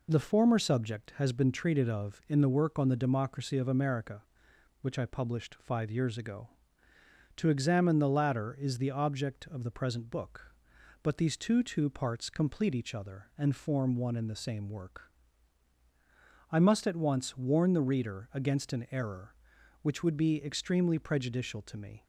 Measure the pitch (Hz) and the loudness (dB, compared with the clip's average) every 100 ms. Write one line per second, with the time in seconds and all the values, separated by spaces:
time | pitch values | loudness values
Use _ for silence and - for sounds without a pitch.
0 | - 156 - 208 233 226 - 131 113 107 | 2 0 4 4 6 4 4 0 0 -8
1 | - - 139 120 131 127 175 147 120 107 | -10 -2 -2 2 2 2 0 2 0 -2
2 | 104 - - 147 139 135 156 - 135 123 | -6 -10 0 4 4 4 0 2 0 2
3 | 127 131 135 - - 135 127 131 139 120 | 2 0 -2 -6 -4 -2 0 0 0 -2
4 | - 104 _ _ _ _ _ _ 135 143 | -6 -16 _ _ _ _ _ _ -6 -4
5 | 120 - 120 117 - - - 117 110 113 | -6 -4 -4 -4 -8 -20 -6 -4 -2 -2
6 | 127 110 110 101 113 _ _ _ _ _ | -2 -4 -10 -12 -16 _ _ _ _ _
7 | _ _ _ - 160 143 139 175 175 156 | _ _ _ 0 2 4 4 4 6 6
8 | 143 143 147 120 107 135 139 123 135 131 | 4 4 2 0 -4 -4 -4 -2 -2 0
9 | 147 135 143 - - 143 117 - 131 117 | -2 -2 -6 -6 -12 -8 -8 -4 -4 -4
10 | 113 151 98 - - _ _ _ - - | -6 -8 -8 -14 -20 _ _ _ -20 -4
11 | 156 - 160 - - 233 240 - 147 - | -4 0 0 0 2 2 2 0 -2 -2
12 | 127 117 - - 151 - 214 127 - 113 | -4 -4 -8 -2 -2 0 -2 -2 -6 -10
13 | 98 95 - - 143 135 - 143 131 120 | -10 -14 -18 -2 0 0 -2 0 2 0
14 | 123 120 110 107 - 107 101 104 90 - | -2 -2 -4 -6 -6 -6 -8 -10 -12 -18
15 | - _ _ _ _ _ _ _ _ _ | -20 _ _ _ _ _ _ _ _ _
16 | _ _ _ - _ 160 185 214 214 170 | _ _ _ -20 _ 6 6 6 0 0
17 | 156 131 - - 127 156 180 175 131 135 | 0 0 -2 -6 2 4 4 2 2 0
18 | 113 98 110 139 135 139 - 127 117 131 | -2 -8 -10 -4 -2 -2 -2 -6 -6 -6
19 | 113 92 92 _ _ _ - _ 151 135 | -6 -8 -14 _ _ _ -20 _ -4 -2
20 | 170 151 160 156 147 - - 180 175 160 | -2 0 0 0 -4 -8 -2 0 2 0
21 | - 147 123 123 120 110 - 107 101 104 | 0 -2 -2 -6 -6 -10 -12 -14 -14 -16